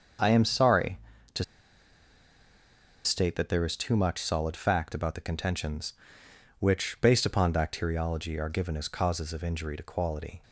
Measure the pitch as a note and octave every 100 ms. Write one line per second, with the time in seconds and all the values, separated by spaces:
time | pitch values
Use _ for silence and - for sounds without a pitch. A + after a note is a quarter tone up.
0 | _ - G#2+ A2+ A2 - B2+ F#2+ - F#2+
1 | - - - - - _ _ _ _ _
2 | _ _ _ _ _ _ _ _ _ _
3 | - - F2+ E2+ E2+ F2 E2 - - A2
4 | F#2 - - E2 D#2+ - - F2+ - E2
5 | D#2+ D#2+ - D#2+ F#2 F2+ D#2 D2+ - -
6 | - - - - - _ G2 F#2+ - -
7 | A#2 B2 - - F2 D#2+ D#2 - E2+ E2
8 | E2 D#2+ E2 D#2 D#2 E2+ F2+ D#2 - -
9 | F2+ E2+ D#2 D#2 E2+ E2 D#2 D2+ - -
10 | E2+ D#2 D2 - -